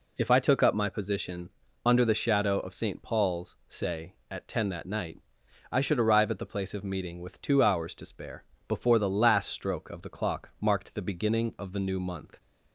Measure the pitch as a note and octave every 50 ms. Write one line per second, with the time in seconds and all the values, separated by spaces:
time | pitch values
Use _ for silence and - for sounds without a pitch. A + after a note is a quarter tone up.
0 | _ _ _ - A#2 - B2 C3 - - C#3 - C3 A2+ - G#2 G#2 G2 - A2
1 | F#2+ G2 G2+ F#2+ - - F2+ F2 F2 - _ _ _ _ _ _ _ A#2+ B2 B2
2 | B2 A2 G#2+ - - A#2 G#2+ G2+ G#2 G2+ G2 G2 - F#2+ - - A#2 G#2+ - -
3 | - - A2+ A2 G#2 F#2 F2 E2+ F2+ - - _ _ _ - - A2 F2+ E2+ D#2+
4 | D#2+ F2+ _ _ _ _ G2 F#2 _ - - A2+ A2 G2+ F2+ E2 - F2+ G#2 G#2+
5 | F#2 D#2+ - - _ _ _ _ _ _ - - _ - - B2+ C#3+ - D3+ B2
6 | A2+ A2 G#2+ G#2+ G#2+ G#2 G#2+ - A2+ - - G#2 F#2+ - - G2+ G2+ G2 F#2+ F#2+
7 | F2+ F2 E2+ F2 F2 F2+ - - - - C#3 C#3 A#2+ G#2+ F#2+ E2+ D#2+ E2 - -
8 | - - - - D#2 C#2 C2+ D#2 _ _ - _ _ _ G#2+ - - B2+ A#2 A2
9 | G#2 F#2+ F#2+ G2+ A#2 A#2 A2 G2+ - - - - - G2 F2+ D#2+ _ - - F2
10 | - G#2 - - A2 G2 E2 - - - _ _ G#2 G#2+ G2+ G2 - - _ G#2+
11 | F#2 F#2+ F#2 F2 G#2+ G#2+ A2+ A2+ A#2 A2+ - - G#2 F#2 F2+ G2+ G2 F#2+ F#2+ F#2
12 | F#2 F2+ F2 D2+ - - - - _ _ _ _ _ _